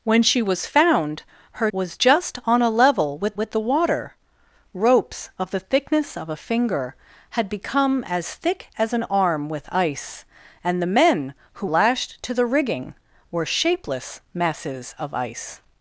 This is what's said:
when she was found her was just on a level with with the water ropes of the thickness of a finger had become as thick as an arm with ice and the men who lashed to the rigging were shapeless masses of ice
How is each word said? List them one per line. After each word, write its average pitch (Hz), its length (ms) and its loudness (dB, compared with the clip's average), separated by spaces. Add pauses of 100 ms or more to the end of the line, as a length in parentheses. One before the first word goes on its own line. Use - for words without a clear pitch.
when 226 200 4
she 240 180 2
was 185 240 -2
found 196 560 2 (320)
her 220 200 -2
was 185 240 -4
just 294 500 2
on 240 160 2
a 240 80 2
level 220 480 4
with 202 200 -4
with 214 200 -6
the 214 120 0
water 220 500 0 (600)
ropes 220 640 2
of 185 140 -4
the 185 140 -4
thickness 285 520 0
of 160 100 -8
a 156 80 -4
finger 202 600 -2 (340)
had 220 180 -2
become 269 560 0
as 175 300 -4
thick - 340 -4 (100)
as 220 140 0
an 233 120 0
arm 175 440 0
with 151 240 -6
ice 170 540 -2 (360)
and 180 200 0
the 180 120 0
men 208 400 2 (200)
who - 140 -6
lashed 196 560 0
to 254 100 -6
the 247 120 2
rigging 226 480 -2 (380)
were 165 140 -2
shapeless - 760 -4 (140)
masses 151 680 -4
of 147 140 -6
ice - 480 -8 (200)